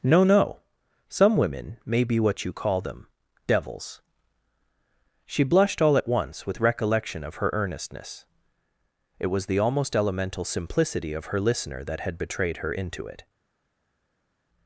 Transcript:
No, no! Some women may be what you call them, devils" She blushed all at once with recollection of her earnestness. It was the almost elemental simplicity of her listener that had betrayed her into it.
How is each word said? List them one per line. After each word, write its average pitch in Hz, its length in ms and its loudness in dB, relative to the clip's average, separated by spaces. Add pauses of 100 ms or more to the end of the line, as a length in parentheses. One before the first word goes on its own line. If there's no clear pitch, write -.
No, 156 200 6
no! 190 380 4 (480)
Some 214 280 4
women 73 480 -2
may 120 200 2
be 117 140 0
what 107 280 2
you 87 80 -4
call 95 260 0
them, 58 280 -10 (380)
devils" 73 540 -2 (1300)
She - 180 0
blushed 180 380 4
all 147 160 6
at - 100 2
once 90 400 -2
with - 140 -4
recollection 110 640 0
of 76 120 -10
her - 160 0
earnestness. - 720 -6 (920)
It - 80 -4
was 95 200 0
the 95 120 0
almost 131 380 0
elemental 95 480 -2
simplicity 85 720 -2
of 80 120 -6
her 101 140 -2
listener 85 460 -2
that 80 160 -6
had 87 140 -6
betrayed 87 420 -4
her 78 140 -4
into 82 360 -6
it. - 160 -16 (1400)